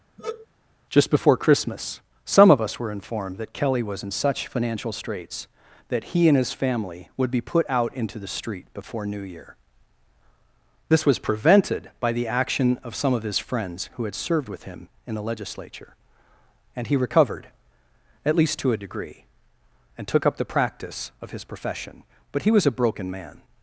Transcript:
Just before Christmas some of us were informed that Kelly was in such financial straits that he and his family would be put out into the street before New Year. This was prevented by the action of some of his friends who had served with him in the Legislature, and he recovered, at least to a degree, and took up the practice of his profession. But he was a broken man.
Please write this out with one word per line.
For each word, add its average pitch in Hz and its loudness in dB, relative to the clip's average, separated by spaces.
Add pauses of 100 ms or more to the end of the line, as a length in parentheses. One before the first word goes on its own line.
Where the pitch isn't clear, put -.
(880)
Just - 4
before 139 4
Christmas - 0 (240)
some 190 8
of 120 6
us - -4
were 113 -4
informed 101 -6
that 110 -8
Kelly 131 0
was 101 -6
in 98 -8
such - -2
financial 117 -4
straits - -10 (420)
that 117 -4
he 170 6
and 143 6
his 127 0
family 104 -4
would 131 0
be 123 0
put - 0
out 120 0
into 113 -4
the 98 -10
street - -8
before 104 -6
New 101 -4
Year. 87 -12 (1300)
This 160 4
was 135 4
prevented 113 4 (100)
by 120 0
the 120 -2
action 123 0
of 117 -10
some 131 0
of 110 -4
his 104 -4
friends 92 -6
who 117 -4
had 104 -6
served 151 -2
with 98 -10
him 90 -14 (180)
in 113 -6
the 107 -6
Legislature, - -10 (800)
and 123 -2
he 143 2
recovered, 123 4 (760)
at 151 2
least 165 2
to 127 0
a 107 0
degree, 98 -10 (720)
and 107 -8
took 151 2
up 139 2
the 127 -4
practice - -4 (120)
of 113 -12
his - -10
profession. - -10 (280)
But 143 -4
he 214 4
was 214 6
a 135 6
broken 110 -2
man. 87 -10 (220)